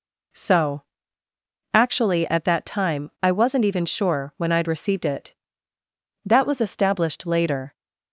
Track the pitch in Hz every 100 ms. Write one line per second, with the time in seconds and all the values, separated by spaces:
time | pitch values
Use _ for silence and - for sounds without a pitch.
0 | _ _ _ - - 190 151 143 _ _
1 | _ _ _ _ _ _ _ 214 247 -
2 | 214 175 165 165 180 170 - 208 185 147
3 | 147 _ 185 185 247 262 208 180 170 -
4 | 190 143 139 _ 165 170 165 160 - 196
5 | 151 139 - _ _ _ _ _ _ _
6 | _ _ 185 240 269 285 220 - 196 185
7 | 165 - 170 170 165 139 131 _ _ _
8 | _